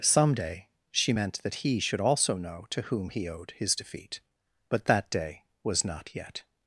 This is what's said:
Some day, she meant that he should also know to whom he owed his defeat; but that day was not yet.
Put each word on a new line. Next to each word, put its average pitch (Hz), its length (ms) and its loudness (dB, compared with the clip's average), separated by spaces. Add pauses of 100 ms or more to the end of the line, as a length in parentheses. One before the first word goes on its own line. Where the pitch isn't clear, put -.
Some 151 320 6
day, 87 360 -4 (220)
she - 220 2
meant 107 320 0
that - 120 -2
he 127 240 0
should 98 220 -2
also 117 360 2
know 87 320 -8
to - 140 -4
whom 98 260 -4
he 95 180 -4
owed 85 240 -10
his - 240 -2
defeat; - 480 -8 (480)
but 117 160 0
that 104 240 4
day 78 340 -4 (200)
was 95 200 0
not 80 300 -8
yet. - 300 -12 (220)